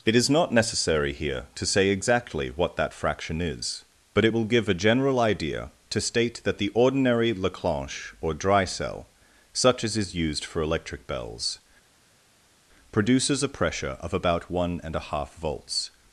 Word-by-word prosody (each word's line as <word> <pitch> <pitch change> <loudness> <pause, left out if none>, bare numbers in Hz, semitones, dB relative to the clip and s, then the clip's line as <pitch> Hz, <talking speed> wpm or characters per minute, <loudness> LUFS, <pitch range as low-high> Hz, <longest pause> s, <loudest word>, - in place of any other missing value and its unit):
It 110 - +3
is 125 +2 +6
not 165 +5 +4
necessary 110 -11 +3
here 70 - -5
to - - -6
say 95 - +4
exactly 100 - +1
what 60 - -2
that - - -1
fraction 80 -1 -4
is, 75 -9 -4 0.3
but 105 +1 +6
it 110 - +4
will 115 0 0
give 110 -1 +2
a 95 -1 +1
general 130 +4 +4
idea 100 -10 0 0.2
to - - -1
state 115 0 0
that - - 0
the 100 -1 -1
ordinary 120 -1 +4
Leclanche 90 -8 -4
or 80 - -2
dry 95 +6 +3
cell, 90 - -5 0.4
such 125 -1 +4
as 110 -1 -1
is 95 -4 -3
used 80 -4 -2
for 85 - -5
electric 80 +1 -4
bells, - - -4 1.3
produces 130 +5 +3
a 140 - +1
pressure - - -3
of - - -6
about 85 0 0
one 85 -2 -2
and 80 +1 -9
a - - -6
half - - -5
volts. - - -4
105 Hz, 165 wpm, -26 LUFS, 85-120 Hz, 1.3 s, is